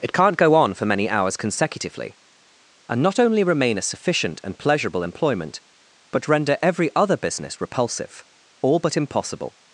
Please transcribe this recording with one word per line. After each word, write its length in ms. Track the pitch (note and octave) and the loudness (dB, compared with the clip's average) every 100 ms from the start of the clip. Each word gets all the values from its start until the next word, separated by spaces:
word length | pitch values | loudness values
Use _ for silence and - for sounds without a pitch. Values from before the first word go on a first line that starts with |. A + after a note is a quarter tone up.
It 120 | C3 | 0
can't 220 | - G3 | 4 4
go 200 | F3 D#3+ | 6 6
on 180 | D#3 A#2+ | 6 4
for 120 | F#2 | 0
many 220 | G#2 G2 G2+ | 0 0 0
hours 300 | G#2 F#2+ - | 0 -2 -2
consecutively, 800 | A2 - D#3+ - E2+ - A1+ - _ _ _ _ _ _ - | -6 -2 -4 -4 -10 -10 -12 -14 _ _ _ _ _ _ -4
and 140 | A#2 | 0
not 160 | E3+ G3+ | 0 2
only 240 | A#3+ A3 | 2 2
remain 340 | F3+ D#3 B2 G2+ | 2 2 2 0
a 40 | |
sufficient 600 | - - - E3+ F#2+ D#2+ | -4 -4 -2 -2 -4 -6
and 140 | F#2+ F2+ | -10 -4
pleasurable 460 | D3 D3 A2 F2+ | 0 0 0 -4
employment, 580 | F2 - D#3 G#2+ D#2 - _ _ _ _ _ | -6 -2 -2 -2 -6 -12 _ _ _ _ _
but 180 | C3 - | -6 2
render 280 | D3+ C#3+ C#3 | 2 2 2
every 280 | E3+ F3+ E3 - | 0 0 -2 0
other 200 | G3 D3+ | 0 0
business 440 | F2 - C#2 - | -2 -6 -10 -10
repulsive, 640 | F2+ - A#2+ - - - - _ _ _ | -6 -2 -2 -4 -10 -14 -20 _ _ _
all 180 | C3 D#3+ | 0 2
but 160 | E3 D#3+ | 2 -2
impossible. 600 | D3 A2 - - C2 _ _ | -2 -2 -4 -10 -10 _ _